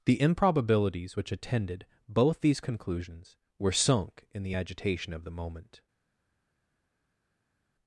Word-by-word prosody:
The 125 +1 +4
improbabilities 110 - +3
which 100 -1 -5
attended 95 -1 -4 0.2
both 120 +9 +3
these 145 -3 +3
conclusions, 90 -7 -7 0.2
were - - +1
sunk - - +2
in 100 - -9
the 95 -1 -4
agitation 95 -1 -4
of 80 +1 -11
the 80 - -12
moment. 85 -1 -12
95 Hz, 115 wpm, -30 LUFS, 90-120 Hz, 0.2 s, The